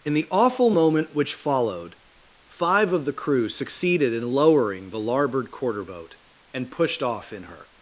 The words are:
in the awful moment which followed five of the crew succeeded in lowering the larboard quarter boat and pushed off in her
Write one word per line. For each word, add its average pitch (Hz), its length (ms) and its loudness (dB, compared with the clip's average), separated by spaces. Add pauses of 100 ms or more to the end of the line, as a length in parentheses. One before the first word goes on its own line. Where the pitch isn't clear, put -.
in 151 120 -2
the 156 160 0
awful 240 400 4
moment 160 440 2
which 147 220 0
followed 104 600 -2 (500)
five 180 460 0
of 156 120 0
the 139 80 -2
crew 127 360 0
succeeded 151 640 0
in 117 100 -4
lowering 120 680 2
the 110 80 -8
larboard 123 520 -2
quarter 107 320 -4
boat 85 340 -14 (360)
and 127 160 -6
pushed 160 320 -2
off 117 300 -6
in 98 120 -14
her 85 240 -20 (140)